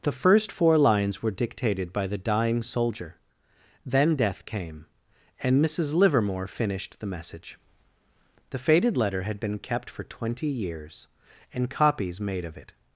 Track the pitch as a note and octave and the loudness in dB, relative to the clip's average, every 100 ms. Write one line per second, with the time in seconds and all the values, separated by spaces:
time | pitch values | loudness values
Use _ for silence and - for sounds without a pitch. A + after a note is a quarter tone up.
0 | D3 B2+ F#3 G#3+ - - E3 D#3+ C3+ G#2 | -2 2 4 4 2 2 4 6 6 4
1 | G2+ G2 A2+ F#2 A#2+ - A#2+ F#2+ F2+ G#2 | 0 -2 -4 -2 -4 -2 -2 -2 -2 -4
2 | F#2+ G2+ G2+ G#2+ A#2 A#2 A2+ B2 A#2 G#2+ | -2 -4 0 0 2 0 -2 -2 -2 -2
3 | E2 - _ _ _ _ _ _ B2+ C3+ | -12 -14 _ _ _ _ _ _ -2 2
4 | D#3 D3 G#2+ F#2 - G#2+ E2+ D#2 - _ | 2 2 0 -2 -8 -8 -8 -12 -18 _
5 | _ _ _ _ B2+ C3 D#3 - D3 D#3 | _ _ _ _ 2 4 4 0 0 4
6 | F#3+ C#3 G#2 F#2 F#2+ - G#2+ G2 - - | 4 4 2 -4 -8 -4 -4 -2 -8 -10
7 | G#2 F2 - E2 - - _ _ _ _ | -8 -6 -8 -10 -16 -20 _ _ _ _
8 | _ _ _ _ _ B2+ - D#3+ A#3 D3+ | _ _ _ _ _ -4 2 4 4 0
9 | G#2 F#2+ F#2+ G2+ G#2+ G#2 - A#2+ - - | 0 0 -4 -4 -4 -4 -4 -4 -4 -12
10 | - - A#2 A#2+ D3+ C3 F#2 E2 D2+ - | -12 -6 -6 -2 -4 -2 -4 -6 -10 -16
11 | - _ _ - _ B2 B2 - D3+ - | -18 _ _ -20 _ -4 -4 2 2 2
12 | F#2 F2+ G2+ F#2+ E2+ D#2 - _ _ | -4 -4 -4 -4 -6 -12 -20 _ _